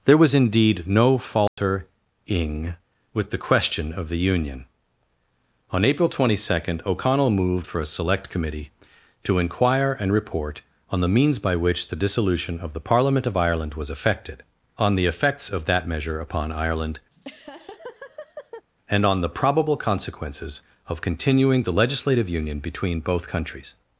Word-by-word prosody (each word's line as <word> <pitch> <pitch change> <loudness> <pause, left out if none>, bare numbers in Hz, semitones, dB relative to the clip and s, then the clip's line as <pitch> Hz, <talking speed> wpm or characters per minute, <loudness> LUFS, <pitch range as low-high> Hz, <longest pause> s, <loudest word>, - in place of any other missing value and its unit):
There 145 +2 +9
was 155 -4 +6
indeed 110 -8 +4
no 120 +6 +5
falter 100 -4 -1 0.4
ing 80 0 -3 0.4
with - - -3
the - - -2
question 80 -1 +1
of 80 -1 -7
the 85 0 -3
Union. 80 -8 -1 1.1
On 95 +2 +1
April 145 +7 +4
twenty 110 -8 +1
second 85 -1 -1
O'Connell 130 +8 +2
moved 90 -3 0
for 85 - -4
a 75 - -4
Select 95 +5 -1
Committee" 75 -4 -5 0.5
to 95 -3 +2
inquire 125 +10 +2
and 100 -6 -2
report 80 -8 -2 0.3
on 95 - -1
the 90 - +1
means 130 +8 +3
by 90 -3 0
which 90 +1 0
the 90 - -6
dissolution 90 -3 -1
of 85 -3 -9
the 80 - -7
Parliament 130 - +2
of 115 -6 -2
Ireland 85 -3 0
was 75 -2 -7
effected; - - -3 0.3
on 100 0 +3
the 90 -1 +2
effects 140 - 0
of 85 -6 -5
that 90 -1 +1
measure 80 -1 -4
upon 80 -1 -5
Ireland; 80 0 -3 1.9
and 100 0 +2
on 95 -3 +3
the 85 - -3
probable 150 +2 +2
consequences 85 - -4 0.2
of 85 -1 -7
continuing 130 - +3
the - - -2
legislative 125 -2 +2
Union 75 -3 -4
between 85 +3 -4
both 90 +1 -2
countries - - -7
90 Hz, 155 wpm, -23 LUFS, 80-115 Hz, 1.9 s, There